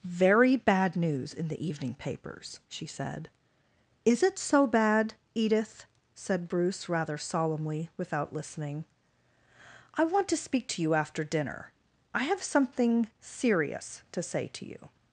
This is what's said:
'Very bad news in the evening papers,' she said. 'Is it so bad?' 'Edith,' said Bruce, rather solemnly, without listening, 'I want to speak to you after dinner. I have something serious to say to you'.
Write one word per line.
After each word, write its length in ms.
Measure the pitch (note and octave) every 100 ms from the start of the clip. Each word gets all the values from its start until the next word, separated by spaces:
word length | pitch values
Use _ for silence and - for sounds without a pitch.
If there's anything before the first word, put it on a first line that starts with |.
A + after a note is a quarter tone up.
'Very 520 | F3+ F3 F#3 G#3+ B3+
bad 400 | B3+ - F#3+ F#3+
news 360 | F3 E3 C#3 -
in 160 | - D#3+
the 200 | D#3 D#3+
evening 260 | C#3+ C3
papers,' 640 | - C#3 - - - - - _
she 200 | - D#3+
said. 420 | - C#3 D3+ D#3+ _ _ _ _ _ _ _
'Is 200 | - A#3+
it 160 | F#4+ F#4+
so 260 | - C#4+
bad?' 480 | C#4 A3+ G#3+ G#3+ A3 - _
'Edith,' 500 | A3+ A3 G#3+ A3 - - _ _
said 340 | - - F#3 F3
Bruce, 400 | F3+ F3 - -
rather 300 | E3 D#3 D3
solemnly, 720 | - E3+ D#3+ D#3 D#3 D#3 E3 -
without 360 | F3 D3+ D3+
listening, 520 | D#3 - - D3 D3 - _ _ _ _ _ _ _ - - _
'I 120 | -
want 220 | D#4+ G4 G4
to 80 | D#4
speak 300 | - C4 -
to 120 | -
you 140 | D#3+
after 280 | D#3 D3 -
dinner. 480 | D3+ D#3 C#3 - - _ _ _ _
I 80 | G#3+
have 180 | C4+ F#4+
something 680 | - D4 C4 - A#3 A#3 A3+ _
serious 840 | - - B3 F#3 C#3+ - - - _
to 100 | -
say 240 | E3 D3+ A#2+
to 180 | -
you'. 240 | - - - _ _